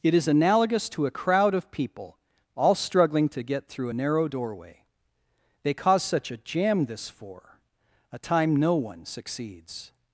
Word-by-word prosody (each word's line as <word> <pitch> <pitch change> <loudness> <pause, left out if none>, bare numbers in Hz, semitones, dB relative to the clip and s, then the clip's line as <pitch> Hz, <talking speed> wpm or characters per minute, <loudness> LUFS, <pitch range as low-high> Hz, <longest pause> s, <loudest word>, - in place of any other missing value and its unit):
It 165 - +3
is 170 -2 +4
analogous 210 +9 +4
to 150 - -2
a 135 - -3
crowd 190 +7 +3
of 185 -2 -3
people 140 -5 -8 0.4
all 200 - +4
struggling 155 -5 +2
to 130 - -8
get 140 +3 -5
through 125 -2 -7
a 120 - -6
narrow 150 +6 0
doorway. 110 - -8 0.8
They 145 - 0
cause 185 +4 +3
such - - -2
a 120 - -9
jam 175 - 0
this 115 -3 -10
for, 95 -3 -20 0.5
a - - -13
time 160 -2 +1
no 160 +5 +3
one 105 - -5
succeeds. 95 -9 -11
150 Hz, 165 wpm, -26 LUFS, 120-175 Hz, 0.8 s, is